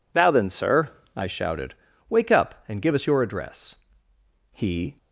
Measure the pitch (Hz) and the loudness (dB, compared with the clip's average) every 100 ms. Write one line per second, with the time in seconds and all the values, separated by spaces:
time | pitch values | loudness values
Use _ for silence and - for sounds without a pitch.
0 | _ 170 175 139 95 - 98 139 151 _ | _ 2 4 4 0 -2 0 0 0 _
1 | _ - 92 - 90 80 65 - _ _ | _ -8 -8 -4 -6 -4 -8 -14 _ _
2 | _ 220 233 190 85 - - 104 160 139 | _ -2 4 2 2 -8 -10 -2 0 0
3 | - 143 110 95 65 - - - _ _ | 0 0 0 -4 -8 -14 -18 -20 _ _
4 | _ _ _ _ _ - 104 87 85 - | _ _ _ _ _ -6 -4 -2 -6 -10
5 | _ | _